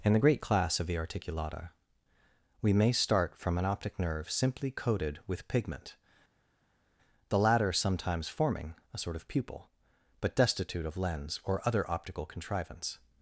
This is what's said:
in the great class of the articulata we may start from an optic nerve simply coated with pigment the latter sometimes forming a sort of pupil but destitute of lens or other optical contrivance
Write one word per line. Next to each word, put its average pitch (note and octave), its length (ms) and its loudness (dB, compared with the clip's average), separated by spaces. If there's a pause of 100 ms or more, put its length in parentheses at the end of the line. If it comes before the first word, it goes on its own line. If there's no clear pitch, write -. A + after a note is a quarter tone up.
in G#2+ 100 6
the A2 60 6
great C#3 220 4
class F#2 400 2
of E2+ 80 -2
the E2+ 100 -2
articulata D#2+ 720 -6 (880)
we G#2 100 4
may G#2+ 220 6
start - 440 2
from F2 200 0
an F2+ 80 0
optic G2 340 -4
nerve D#2+ 320 -2
simply C3 400 -2
coated D#2+ 560 -2
with - 220 -6
pigment - 480 -4 (1300)
the G#2 80 4
latter A2 360 6
sometimes F2 560 0
forming F2 460 -2 (200)
a - 40 -8
sort E2 180 -4
of - 120 -10
pupil - 400 -4 (520)
but - 140 -2
destitute F#2 520 2
of D#2 100 -6
lens D#2+ 480 -4
or F#2+ 220 -2
other A2+ 240 0
optical E2 340 -6
contrivance - 760 -8 (220)